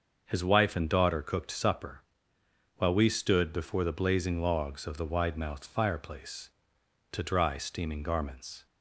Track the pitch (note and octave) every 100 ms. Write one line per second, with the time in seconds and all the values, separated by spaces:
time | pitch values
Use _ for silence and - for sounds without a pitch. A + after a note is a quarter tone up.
0 | _ _ _ F#2+ F2+ G#2 G#2 F2+ D#2+ F#2
1 | F2+ D#2+ - F#2 - - A2 - C2+ C2+
2 | _ _ _ _ _ _ _ _ F#2 F#2
3 | A2 - - F#2 E2 E2+ - F#2+ E2+ D#2
4 | F#2 F#2+ F2 E2+ F2 E2 C#2+ C#2+ - D#2
5 | D#2+ E2+ E2+ D#2 D#2 D2 - - G#2+ D#2
6 | - - - - - _ _ _ _ _
7 | _ - E2 F#2 D#2+ C#2+ - - D#2+ D2+
8 | D2+ E2 C#2+ C2+ - - _ _